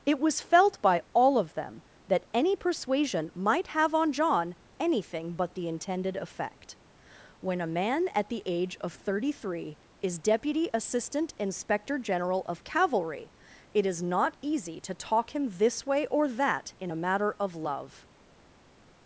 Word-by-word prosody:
It 290 0 +3
was 305 0 +2
felt 375 +4 +6
by 185 -4 +5
all 255 +1 +7
of 185 -8 0
them 155 - -8 0.3
that 185 -2 +2
any 340 +12 +4
persuasion 270 - 0
might 220 - +2
have 315 0 +2
on 320 -1 +4
John 270 - +2 0.2
anything 180 - -1
but 180 +1 -3
the 175 -2 -4
intended 185 +3 -4
effect. - - -8 0.6
When 185 -1 -2
a 170 - -2
man 210 - +1
at 210 0 0
the 230 -4 -4
age 180 0 -2
of 175 - -6
thirty 210 +8 -2
three 170 - -7 0.3
is 180 -3 -2
Deputy 295 - +1
Assistant 245 +7 -1
Inspector 210 +6 -2
General 185 -5 -1
of 175 -1 -6
Cavalry, 380 +7 0 0.4
it 210 -2 +4
is 180 -2 -1
not 180 - +1
easy 280 - -3
to 190 - -7
talk 225 +9 -1
him 280 -4 -1
this 220 +7 +1
way 280 +1 +2
or 295 0 +2
that 275 +3 0
in 185 -2 -6
a 160 - -5
matter 195 +5 +1
of 195 -4 -2
love. 155 -3 -7
210 Hz, 160 wpm, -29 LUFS, 180-290 Hz, 0.6 s, all